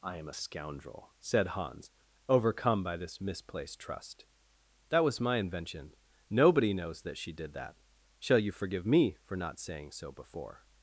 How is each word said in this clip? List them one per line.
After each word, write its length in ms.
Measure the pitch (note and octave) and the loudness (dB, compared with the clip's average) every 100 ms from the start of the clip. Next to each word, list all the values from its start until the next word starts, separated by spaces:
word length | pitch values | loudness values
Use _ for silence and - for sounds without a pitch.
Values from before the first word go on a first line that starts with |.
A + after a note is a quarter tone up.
"I 140 | F#2 E2+ | -8 -8
am 100 | D#2 | -10
a 60 | |
scoundrel," 800 | - - F2+ D2+ C#2+ - - - _ | -10 -10 -8 -8 -8 -12 -16 -18 _
said 280 | - A#2 F#2 | 0 2 2
Hans, 440 | F#2+ D#2 - - _ _ _ - | -2 -6 -8 -18 _ _ _ 4
overcome 560 | C3 A2+ - B2 G#2+ | 4 4 2 2 2
by 140 | F2+ E2+ | 0 -4
this 220 | F2 - | -8 -6
misplaced 600 | G2 - - E2 C#2+ - | -6 -6 -8 -8 -8 -12
trust. 460 | - - - - - _ _ _ _ _ _ | -10 -10 -12 -18 -20 _ _ _ _ _ _
"That 140 | E3 | 2
was 160 | D#3+ - | 4 2
my 180 | A#2+ B2 | 0 2
invention. 580 | F#2+ F2 E2 E2 D#2 - _ _ _ | 0 -4 -8 -10 -14 -20 _ _ _
Nobody 440 | A2+ D#3 D3+ A2 | 6 8 8 4
knows 280 | F#2+ E2+ D#2+ | 2 -4 -8
that 160 | - D2 | -10 -8
she 140 | - | -10
did 220 | D#2+ D#2 | -8 -10
that. 220 | D2 - - _ _ _ _ | -8 -12 -14 _ _ _ _
Shall 200 | - A#2+ | 4 4
you 120 | G2+ | 4
forgive 340 | - G2 F#2 | -4 -4 -2
me 320 | F#2+ D#3 A2+ - | 4 6 4 0
for 120 | - | -8
not 240 | F#2 E2+ C2+ | -4 -4 -6
saying 320 | - D#2+ D2 | -10 -8 -10
so 200 | - D2 | -12 -12
before?" 540 | C#2+ - E2+ C2+ - _ _ | -14 -14 -12 -12 -16 _ _